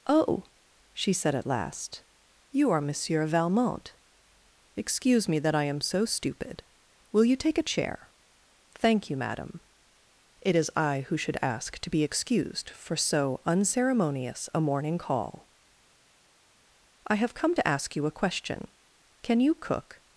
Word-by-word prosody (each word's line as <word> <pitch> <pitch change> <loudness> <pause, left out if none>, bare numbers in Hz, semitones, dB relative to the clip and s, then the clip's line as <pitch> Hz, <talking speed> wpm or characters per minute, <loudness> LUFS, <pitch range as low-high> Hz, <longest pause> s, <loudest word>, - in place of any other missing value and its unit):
'Oh,' 305 +4 +4 0.5
she 195 - +1
said 185 +3 +1
at - - -4
last, - - -4 0.5
'you 280 -1 +3
are 160 - +3
Monsieur 155 +2 -1
Valmont. 170 +9 +1 0.8
Excuse 245 -6 +2
me 160 -3 +2
that 155 0 +1
I 150 -1 +2
am 145 0 -3
so 185 +8 +1
stupid. 230 - -4 0.5
Will 215 +2 +6
you 255 +2 +5
take 315 +4 0
a 335 - +1
chair?' - - -3 0.6
'Thank 225 -3 +3
you, 145 - -3
madam. 125 -2 -6 0.8
It 185 -2 +2
is 160 -2 +3
I 145 -4 +1
who 160 +4 -3
should 155 0 -3
ask 125 -5 -3
to 175 - -8
be 160 -3 +2
excused 220 - -1
for 165 - -7
so 140 -4 +1
unceremonious 185 - +1
a 165 - +2
morning 150 +2 0
call. - - -4 1.6
I 210 - +3
have 240 +2 0
come 330 +1 +1
to 310 - +2
ask 140 0 0
you 150 -1 -1
a 155 - -4
question. 195 -4 -3 0.5
Can 235 -1 +2
you 300 +6 +5
cook?' 320 - -6
170 Hz, 150 wpm, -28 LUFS, 150-235 Hz, 1.6 s, Will